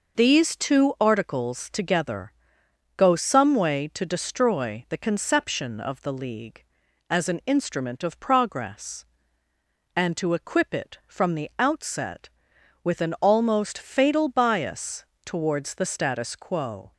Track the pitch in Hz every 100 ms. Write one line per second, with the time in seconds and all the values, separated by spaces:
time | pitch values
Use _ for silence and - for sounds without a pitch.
0 | _ - 240 294 330 - - 277 277 -
1 | 220 208 - 135 120 123 - - 175 180
2 | 151 101 92 _ _ _ _ _ _ -
3 | 190 170 - 269 285 269 165 143 151 -
4 | 175 175 - - 247 175 120 107 - 160
5 | - 208 - 294 - - 127 110 104 131
6 | 147 131 131 110 113 - _ _ _ _
7 | _ 175 170 170 - 285 - 143 127 127
8 | 170 - - 254 240 135 104 - - -
9 | _ _ _ _ _ _ _ _ _ -
10 | 180 165 175 170 - 339 320 143 - -
11 | _ - 180 156 151 - 262 311 - -
12 | 110 85 - _ _ _ _ _ 170 170
13 | 165 - 196 220 233 214 202 - - -
14 | 277 302 311 254 240 208 117 78 - -
15 | _ _ - 175 156 143 139 - 185 -
16 | 147 120 120 - - 175 127 101 104